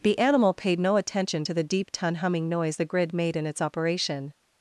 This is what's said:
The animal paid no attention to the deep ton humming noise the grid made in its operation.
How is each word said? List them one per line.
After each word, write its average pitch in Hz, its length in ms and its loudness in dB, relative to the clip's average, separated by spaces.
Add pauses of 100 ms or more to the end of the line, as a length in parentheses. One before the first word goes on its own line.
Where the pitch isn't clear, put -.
The 208 140 4
animal 240 380 4
paid 180 240 0
no 190 180 2
attention 190 480 -2
to 139 100 -4
the 165 120 0
deep 190 260 -2
ton 170 240 -2
humming 170 320 0
noise 165 300 -2
the 170 100 -2
grid 175 300 0
made 170 200 0
in 156 120 -2
its 151 160 -4
operation. 160 720 -4 (260)